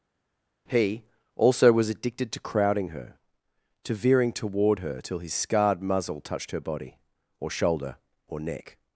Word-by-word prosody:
He, 110 -1 +1 0.3
also, 125 -1 +7
was 115 -1 +3
addicted 120 +1 -5
to - - -4
crowding 100 -3 0
her, 65 -7 -13 0.7
to 115 - -2
veering 125 +1 +4
toward 105 -1 +1
her 90 - -7
till 90 -2 -6
his 85 -2 -7
scarred 105 -4 +2
muzzle 95 -6 -2
touched - - -7
her - - -4
body, 65 - -8 0.4
or - - -6
shoulder, 70 -6 -1 0.3
or 75 - -8
neck. 80 +2 -9
100 Hz, 145 wpm, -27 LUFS, 85-115 Hz, 0.7 s, also